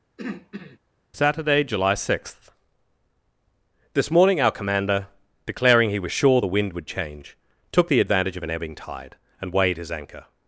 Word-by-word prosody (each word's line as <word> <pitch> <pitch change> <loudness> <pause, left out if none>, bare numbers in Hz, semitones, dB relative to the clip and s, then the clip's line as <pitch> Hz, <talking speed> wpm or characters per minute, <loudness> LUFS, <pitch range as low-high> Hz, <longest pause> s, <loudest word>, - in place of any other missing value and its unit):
Saturday, 145 0 +2
July 100 -7 0
sixth. - - -5 1.4
This - - -1
morning 180 +3 +5
our - - +4
commander, 100 -1 -2 0.4
declaring 120 -4 +4
he 100 - -2
was 90 -3 -7
sure 130 -3 +4
the - - -1
wind 100 0 -1
would 85 -3 -10
change, 75 -6 -9 0.3
took 175 -1 +2
the 140 - +3
advantage 95 -2 +1
of 85 - -8
an 80 - -6
ebbing 80 -1 -6
tide, - - -13 0.2
and 95 -2 -7
weighed 90 -2 +1
his 85 -1 -10
anchor. 75 -3 -10
100 Hz, 150 wpm, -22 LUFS, 90-130 Hz, 1.4 s, morning